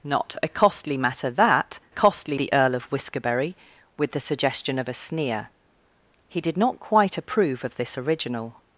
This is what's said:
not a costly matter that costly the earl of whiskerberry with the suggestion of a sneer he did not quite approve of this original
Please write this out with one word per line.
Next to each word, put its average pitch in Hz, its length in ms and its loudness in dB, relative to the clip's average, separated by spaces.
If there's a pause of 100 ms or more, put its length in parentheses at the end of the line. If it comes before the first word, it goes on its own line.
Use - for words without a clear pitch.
not 143 380 -4
a 160 60 -2
costly 151 500 2
matter 131 320 -2
that 147 600 2
costly 147 500 2
the 139 160 -2
earl 131 220 4
of - 160 -6
whiskerberry 135 640 -2 (420)
with 147 140 0
the 147 80 -2
suggestion 135 580 -2
of 123 100 -4
a 127 60 -8
sneer 123 560 -4 (800)
he - 140 -4
did 165 160 -2
not 233 220 2
quite 208 380 2
approve 151 460 -2
of 123 120 -8
this - 220 -4
original 123 640 -4 (160)